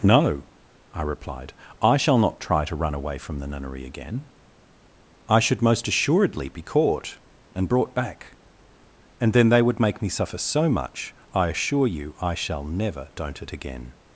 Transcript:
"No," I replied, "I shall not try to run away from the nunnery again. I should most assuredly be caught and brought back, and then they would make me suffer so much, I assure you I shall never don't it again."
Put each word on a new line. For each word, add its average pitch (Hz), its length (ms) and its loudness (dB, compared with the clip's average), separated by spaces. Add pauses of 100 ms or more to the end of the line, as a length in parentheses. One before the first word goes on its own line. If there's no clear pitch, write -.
"No," 101 400 4 (500)
I 85 100 -4
replied, 69 500 -6 (280)
"I 120 160 6
shall 135 200 4
not 110 220 2
try 78 260 0
to 78 100 -6
run 76 180 -2
away 71 240 -4
from 73 220 -6
the 69 80 -6
nunnery 67 380 -8
again. 73 420 -10 (1000)
I 110 100 6
should 110 220 0
most 113 260 2
assuredly 139 640 0
be 80 140 -12
caught 127 560 0 (360)
and 95 140 0
brought 123 240 0
back, - 440 -8 (840)
and 110 140 4
then 117 160 6
they 120 120 6
would 117 180 2
make 107 220 2
me 104 80 -2
suffer - 280 -4
so 160 320 0
much, - 460 -4 (180)
I 90 140 2
assure 135 400 0
you 73 340 -6
I 87 120 -2
shall 76 300 -6
never 78 520 -4
don't 73 260 -8
it - 120 -10
again." 64 400 -10 (220)